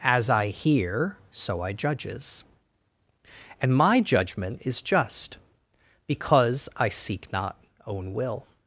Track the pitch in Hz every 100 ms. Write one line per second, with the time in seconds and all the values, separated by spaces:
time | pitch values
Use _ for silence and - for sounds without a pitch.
0 | 127 123 117 113 104 - 160 143 90 107
1 | 180 - _ - - 87 92 107 147 151
2 | - - - - - _ _ _ _ _
3 | _ _ _ - - - 131 131 170 254
4 | 202 107 95 - 92 117 135 123 - 185
5 | 117 - - - _ _ _ _ _ _
6 | - 139 - 143 120 127 - - 113 -
7 | - 95 - 95 95 - _ _ - 98
8 | 95 98 127 107 - _